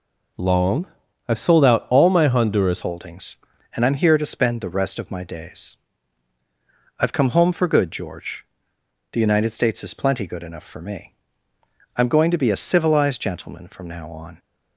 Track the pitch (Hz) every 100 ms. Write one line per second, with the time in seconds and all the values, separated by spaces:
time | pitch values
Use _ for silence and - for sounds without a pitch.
0 | _ _ _ - 92 92 90 123 185 _
1 | _ _ - 113 - 165 135 117 - 127
2 | 175 185 151 120 113 101 95 90 95 87
3 | 87 87 - - _ _ _ - 123 139
4 | 165 156 151 - 120 120 101 95 95 -
5 | 98 92 90 85 82 - - - _ _
6 | _ _ _ _ _ _ _ _ _ -
7 | 117 - 135 160 175 175 170 147 87 -
8 | 82 80 - - _ _ _ _ _ _
9 | _ 113 107 107 113 - 117 - - -
10 | 139 131 90 87 85 80 - 82 90 98
11 | - _ _ _ _ _ _ _ _ -
12 | 123 151 165 170 127 95 - 175 160 151
13 | 143 131 104 87 - 78 85 - 90 85
14 | 80 80 82 82 _ _ _